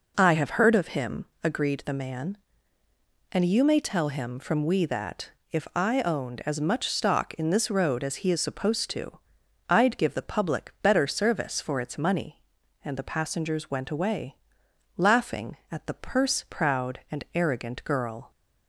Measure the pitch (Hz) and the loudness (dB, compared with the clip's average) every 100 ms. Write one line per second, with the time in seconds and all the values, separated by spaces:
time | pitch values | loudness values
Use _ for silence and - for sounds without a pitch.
0 | _ - 185 160 143 - 220 220 - 151 | _ 4 6 6 2 4 6 6 2 -4
1 | 123 - - _ 165 151 147 143 - 139 | -4 -6 -10 _ -4 0 -2 -2 -4 -6
2 | 131 127 151 208 _ _ _ _ _ _ | -6 -6 -6 -8 _ _ _ _ _ _
3 | _ _ _ 185 175 214 294 302 - 190 | _ _ _ 0 4 4 4 4 2 0
4 | 151 139 123 123 - 151 151 190 160 113 | 0 -2 -6 -8 -2 0 2 2 2 0
5 | 98 - - _ _ 160 - 175 196 262 | -4 -8 -16 _ _ -6 -4 -2 0 0
6 | 175 151 127 123 - 151 151 240 - - | 0 -2 -4 -6 -6 -2 0 0 -2 0
7 | 208 156 - - 160 202 - 196 165 123 | 2 2 0 -2 2 2 2 0 2 0
8 | 139 - 185 170 - - 202 226 - - | -4 -2 0 0 -2 0 0 0 -4 -6
9 | - - _ _ _ _ - 180 254 - | -8 -14 _ _ _ _ 2 4 4 2
10 | 151 139 - - 185 131 - _ 202 202 | 0 0 -4 -2 0 -2 -4 _ 2 4
11 | 139 - 214 220 - - - 135 120 - | 2 2 0 0 -4 -6 -2 -4 -4 -2
12 | 160 180 120 _ _ _ _ _ 156 135 | 0 0 -2 _ _ _ _ _ -8 -6
13 | - 160 156 175 160 156 - 135 131 151 | -6 -6 -4 -4 -4 -4 -4 -6 -4 -2
14 | 196 190 127 _ _ _ _ _ _ - | -2 -2 -8 _ _ _ _ _ _ 0
15 | 190 240 - 104 117 - _ 160 - - | 4 4 2 -8 -8 -12 _ -8 -8 -8
16 | - 254 269 - - - 156 131 127 127 | -2 0 2 -2 -6 -2 0 0 -2 -8
17 | _ 147 - 170 170 120 117 127 - 139 | _ -10 -4 0 0 0 -4 -8 -2 -2
18 | 120 110 - _ _ _ | -2 -8 -16 _ _ _